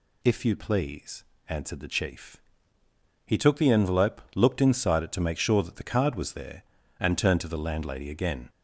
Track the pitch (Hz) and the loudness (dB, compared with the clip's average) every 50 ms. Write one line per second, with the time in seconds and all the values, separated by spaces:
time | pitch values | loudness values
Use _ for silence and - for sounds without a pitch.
0 | _ _ _ _ _ 127 117 - - 117 101 - - - 107 98 78 69 76 76 | _ _ _ _ _ 0 0 2 0 -2 -2 -2 -2 -2 0 0 0 -4 -8 -14
1 | _ - - - _ _ _ _ _ - 82 76 73 - - 69 71 71 - - | _ -16 -18 -18 _ _ _ _ _ -8 -8 -8 -6 -8 -10 -12 -10 -8 -6 -6
2 | 82 71 65 - - - - _ _ _ _ _ _ _ _ _ _ _ _ _ | -6 -8 -10 -16 -20 -20 -20 _ _ _ _ _ _ _ _ _ _ _ _ _
3 | _ _ _ _ _ - 110 95 - 147 147 - 160 139 117 110 101 92 92 92 | _ _ _ _ _ -2 -2 4 4 2 4 4 4 4 6 6 4 4 4 2
4 | 95 107 - - - _ - 95 107 127 123 - 139 135 123 - - 98 82 80 | 2 2 0 -8 -20 _ 0 2 2 2 4 4 2 2 2 2 0 0 2 0
5 | 80 82 - 95 87 82 82 - - - 110 104 87 85 - - - - - 123 | 0 -4 -4 -4 -2 -2 -2 -4 0 2 2 2 0 -2 -10 -16 -12 -4 -2 0
6 | 135 147 127 101 76 - - 73 65 - - - _ _ _ _ _ _ _ _ | 0 0 -2 -4 -8 -8 -8 -12 -12 -12 -14 -18 _ _ _ _ _ _ _ _
7 | 92 90 90 - - 98 90 - - 80 80 76 78 80 80 78 76 73 67 67 | -2 0 0 2 2 2 2 2 0 -4 -6 -4 -4 -4 -4 -4 -4 -6 -8 -8
8 | 71 73 76 73 92 87 73 64 60 - _ _ | -8 -10 -6 -4 -4 -4 -4 -6 -10 -18 _ _